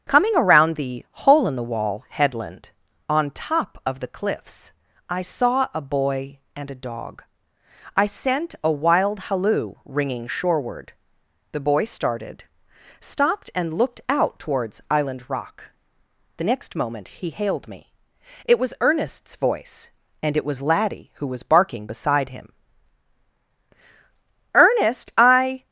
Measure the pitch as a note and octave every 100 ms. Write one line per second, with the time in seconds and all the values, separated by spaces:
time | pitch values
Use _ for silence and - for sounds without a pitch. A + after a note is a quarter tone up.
0 | - C#4+ G#4 G4+ F#3+ D#3 D#3+ D#3+ C3 B2
1 | - - - D4+ F#3+ B2+ A#2+ A2+ G#2+ G#2
2 | _ - C#3+ B2 F#2 F#2+ - _ _ _
3 | - D3+ D3 - - E4 A#3 - - C3
4 | B2+ - G3+ - - - - _ _ _
5 | - F#3 F#3 - B3 C4 C4 E3 C#3 C#3+
6 | C#3 C3+ C3+ C#3 _ - C#3 C3 B2+ A#2
7 | G#2+ - _ _ _ _ _ - - -
8 | G#3 - C4+ C4+ E4 - D#3+ D3 D#3+ F3
9 | G3 G#3 - F#3+ G3 F3+ G#2+ - - C3+
10 | C#3 B2 A#2+ - F3+ D#3+ A#2+ D#2+ C2 _
11 | _ _ _ _ _ D3 C#3+ D3 G#3+ -
12 | C3+ A#2 A2 - - _ _ _ - -
13 | - - D4 G#4 - F3+ E3+ D#3+ B3+ -
14 | - C#4+ E3+ - - C3+ A2+ - - D3+
15 | C#3 C3 B2 C3 F#2+ - - _ _ _
16 | _ _ _ - E3+ B3+ - E3+ A#2+ A2+
17 | F#2+ - E3+ - G#3 D#3 - F#2+ _ _
18 | _ _ - - - A#3 B3+ - B3+ D#4+
19 | D3+ - - - C3 F2 - - - _
20 | _ _ D#3 D3 C3+ C3 C#3 E3 G#3+ F2+
21 | - _ C3+ B2+ - D#3+ F#3+ A2 G#2 A2
22 | D3 C#3+ C3 B2+ - _ _ _ _ _
23 | _ _ _ _ _ _ _ _ - -
24 | _ _ _ _ _ - F4+ A#4+ A3+ B3+
25 | - - A#3+ B3+ C4 C4 _